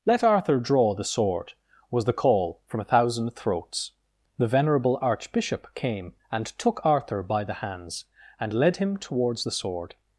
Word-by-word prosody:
'Let 235 +1 +4
Arthur 195 - +5
draw 120 -4 +3
the 100 - -5
sword!' 100 -6 -1 0.4
was 120 -2 0
the - - +2
call - - +2
from - - -5
a 105 - -6
thousand 120 0 +2
throats. - - -3 0.5
The 120 - +3
venerable 135 0 +3
archbishop 230 - -2
came 100 - -5 0.2
and 110 0 -3
took 235 - -1
Arthur 140 -10 +2
by 105 +3 -1
the 105 +1 -6
hands, 90 -4 -8 0.3
and 110 -1 -4
led 160 +10 +4
him 195 0 -1
towards 125 - -2
the - - -5
sword. 90 -3 -4
120 Hz, 165 wpm, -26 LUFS, 105-145 Hz, 0.5 s, Arthur